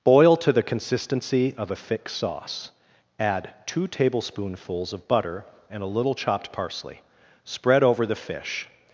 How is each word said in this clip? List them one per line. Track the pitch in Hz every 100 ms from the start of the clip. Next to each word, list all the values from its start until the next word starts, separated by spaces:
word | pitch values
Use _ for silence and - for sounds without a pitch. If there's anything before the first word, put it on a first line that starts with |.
Boil | - 131 165 165
to | 151
the | 120
consistency | - 120 - 123 - 131 - 131 131 120
of | 98
a |
thick | 95 - 110 -
sauce, | - 104 73 - - - _ _ _ _ -
add | 107 95 85 - -
two | 165 185
tablespoonfuls | - 131 120 - - 98 90 - 90 90
of | 98 -
butter | 117 92 92 - - _
and | 104
a | 98
little | 104 131
chopped | 127 - 101 -
parsley. | - 87 - 69 - _ _ _ _
Spread | - - 123 135
over | 131 117 110
the | 107
fish. | - 76 - - - _ _